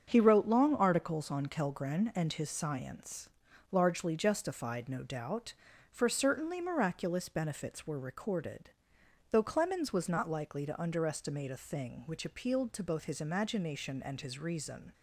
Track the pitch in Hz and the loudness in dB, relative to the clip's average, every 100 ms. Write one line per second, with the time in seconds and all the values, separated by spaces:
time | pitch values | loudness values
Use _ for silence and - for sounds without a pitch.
0 | - 240 220 214 202 233 294 294 190 170 | 6 8 10 8 6 6 6 6 6 4
1 | - 160 - 143 143 - 143 139 139 160 | 2 -4 -2 -4 -2 -2 -2 -2 -2 0
2 | 226 185 160 - 151 - 156 135 - - | 0 0 0 0 -4 -2 -4 -4 -6 -12
3 | - - - _ _ - _ 190 180 170 | -12 -14 -14 _ _ -20 _ 4 4 4
4 | 175 160 208 202 - - 120 120 120 131 | -4 2 2 2 -4 -6 -6 -6 -6 -8
5 | 131 131 120 220 - - - - _ - | -6 -6 -4 -6 -8 -18 -20 -20 _ 0
6 | 240 - 269 277 320 359 349 339 190 - | 2 4 2 2 -2 -4 -2 2 0 0
7 | 180 180 - 165 156 139 127 - - 147 | -2 -2 -2 -4 -4 -4 -8 -10 -8 -6
8 | 127 - - 180 120 - - _ _ _ | -8 -8 -4 -2 -4 -12 -18 _ _ _
9 | _ _ _ 226 214 311 349 381 294 185 | _ _ _ 2 4 0 2 0 0 0
10 | 170 170 170 156 151 143 143 - 147 165 | 0 -2 0 -4 -4 -6 -6 -4 -2 0
11 | 160 - - 143 139 131 - 147 123 127 | 0 -2 -6 -4 -6 -8 -8 -6 -6 -10
12 | 127 160 - - 247 254 247 - 175 160 | -10 -8 -8 -6 -2 0 -2 -6 -4 -4
13 | - 147 151 180 214 220 165 143 - 135 | -4 -6 -2 -2 -2 -2 -2 -4 -6 -6
14 | 139 135 135 131 165 165 139 123 - - | -6 -8 -10 -8 -6 -4 -6 -12 -14 -20